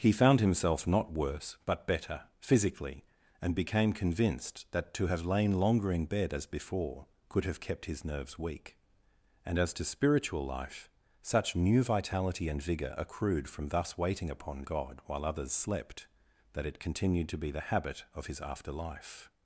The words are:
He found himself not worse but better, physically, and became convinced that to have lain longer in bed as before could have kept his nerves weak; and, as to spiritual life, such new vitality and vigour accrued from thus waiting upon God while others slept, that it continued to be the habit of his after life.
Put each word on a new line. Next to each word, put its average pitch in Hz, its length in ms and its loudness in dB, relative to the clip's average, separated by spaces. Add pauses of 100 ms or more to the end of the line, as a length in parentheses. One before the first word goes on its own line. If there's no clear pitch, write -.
He 110 100 8
found 127 280 8
himself 90 480 4
not 95 240 4
worse 76 520 -4
but - 220 -2
better, 80 380 -2 (160)
physically, 90 640 2 (340)
and 90 140 0
became 107 400 2
convinced 90 760 0
that - 240 -4
to 98 100 0
have 85 220 -2
lain 98 320 2
longer 101 320 4
in 85 160 0
bed 92 260 -2
as 71 140 -6
before 73 580 -6 (240)
could 85 160 0
have 87 140 -4
kept - 260 -6
his 78 180 -6
nerves 71 360 -6
weak; 80 400 -8 (680)
and, 85 140 2
as 87 140 4
to - 120 -4
spiritual 139 580 2
life, 65 460 -8 (320)
such - 340 0
new 101 280 6
vitality 92 680 0
and 73 140 -2
vigour 76 340 -2
accrued 92 500 -2
from 73 220 -6
thus 85 260 -2
waiting 87 360 -2
upon 69 320 -8
God 67 420 -6
while 73 180 -4
others 76 280 -4
slept, - 560 -6 (460)
that 73 120 -4
it 73 140 -6
continued 87 500 0
to 85 80 -4
be 76 140 -4
the 73 180 -6
habit 76 360 -2 (100)
of 76 100 -8
his 73 160 -10
after 71 300 -8
life. 78 580 -10 (160)